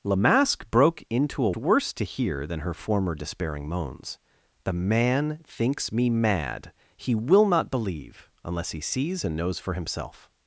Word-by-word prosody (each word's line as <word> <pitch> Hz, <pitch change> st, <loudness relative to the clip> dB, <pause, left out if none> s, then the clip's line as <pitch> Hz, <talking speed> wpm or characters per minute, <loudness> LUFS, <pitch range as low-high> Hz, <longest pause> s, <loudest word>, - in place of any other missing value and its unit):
La 100 Hz, -1 st, +1 dB
Masque 260 Hz, -, +4 dB
broke 140 Hz, +8 st, +5 dB
into 135 Hz, +3 st, 0 dB
a 110 Hz, -, +3 dB
worse -, -, +2 dB
to -, -, -3 dB
hear 70 Hz, +1 st, -3 dB
than 80 Hz, 0 st, -5 dB
her 85 Hz, +2 st, -4 dB
former 95 Hz, -3 st, -1 dB
despairing 75 Hz, -1 st, -6 dB
moans. 80 Hz, -5 st, -6 dB, 0.5 s
"The 95 Hz, -, -1 dB
man 125 Hz, -, +1 dB
thinks 130 Hz, +3 st, -2 dB
me 120 Hz, +2 st, +1 dB
mad! 105 Hz, -, 0 dB, 0.2 s
He 120 Hz, -, -1 dB
will 180 Hz, -, +6 dB
not 175 Hz, -4 st, +2 dB
believe, 100 Hz, -, -5 dB
unless 85 Hz, +1 st, -4 dB
he 80 Hz, -, -8 dB
sees 160 Hz, -, -2 dB
and 80 Hz, -1 st, -2 dB
knows 90 Hz, +2 st, -2 dB
for 95 Hz, -, -5 dB
himself! 85 Hz, -2 st, -7 dB
105 Hz, 165 wpm, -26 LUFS, 85-130 Hz, 0.5 s, will